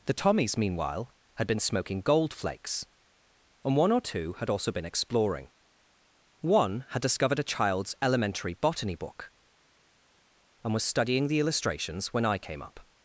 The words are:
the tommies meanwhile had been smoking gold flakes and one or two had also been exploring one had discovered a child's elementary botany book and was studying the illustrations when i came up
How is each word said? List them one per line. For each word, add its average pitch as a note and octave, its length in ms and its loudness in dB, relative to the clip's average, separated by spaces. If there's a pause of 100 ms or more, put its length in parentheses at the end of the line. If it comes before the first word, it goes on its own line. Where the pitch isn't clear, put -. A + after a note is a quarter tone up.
the - 100 0
tommies G3 420 2
meanwhile F2+ 540 0 (240)
had A2+ 100 0
been G#2+ 140 0
smoking F#2+ 420 0
gold D#3 320 2
flakes - 540 -6 (760)
and C3+ 140 2
one F3 140 4
or A#3+ 100 2
two F2 380 -4
had A#2 100 -4
also G#2 220 0
been E2+ 180 -6
exploring G2 600 0 (880)
one C3+ 520 2
had A#2+ 100 -2
discovered C3+ 400 2
a - 80 -6
child's G2 520 0
elementary A2+ 520 0
botany A2 420 -2
book - 380 -12 (1300)
and A2 100 0
was G#2+ 100 2
studying B2+ 440 2
the D3+ 120 2
illustrations G2 680 -2
when A#2 180 0
i G#2 120 2
came D2 240 -10
up - 240 -16 (180)